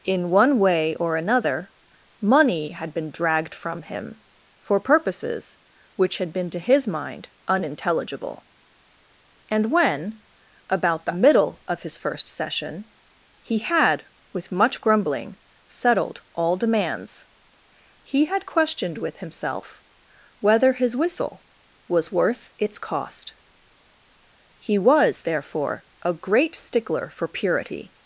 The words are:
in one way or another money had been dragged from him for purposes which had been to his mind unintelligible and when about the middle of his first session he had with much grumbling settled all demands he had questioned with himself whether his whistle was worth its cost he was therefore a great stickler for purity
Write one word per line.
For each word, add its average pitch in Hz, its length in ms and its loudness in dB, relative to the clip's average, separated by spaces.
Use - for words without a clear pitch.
in 180 280 -2
one 240 260 6
way 170 380 2
or 165 200 0
another 170 560 0
money 208 520 2
had 165 220 -10
been 156 180 -4
dragged 160 420 -2
from 165 300 -10
him - 380 -12
for 202 200 0
purposes - 800 0
which 185 220 0
had 170 160 -4
been 180 160 -4
to 175 100 -6
his 254 280 4
mind 151 420 -6
unintelligible 160 960 -4
and 214 240 0
when 214 460 0
about 170 340 0
the 165 80 -2
middle 196 540 4
of 175 160 -6
his - 160 -2
first - 280 -6
session 147 580 -6
he 226 160 -2
had 220 460 2
with - 180 -6
much 202 300 2
grumbling 185 560 0
settled - 540 0
all 170 240 0
demands 185 720 -2
he 285 260 0
had 381 200 -4
questioned 208 520 -2
with 165 200 -6
himself - 640 -6
whether 226 360 4
his 247 200 0
whistle - 500 0
was 170 240 2
worth 190 460 0
its 214 180 -2
cost - 560 -6
he 208 180 0
was 208 460 4
therefore 156 640 -4
a 175 100 0
great 233 420 0
stickler 180 540 -2
for - 180 -6
purity - 680 -4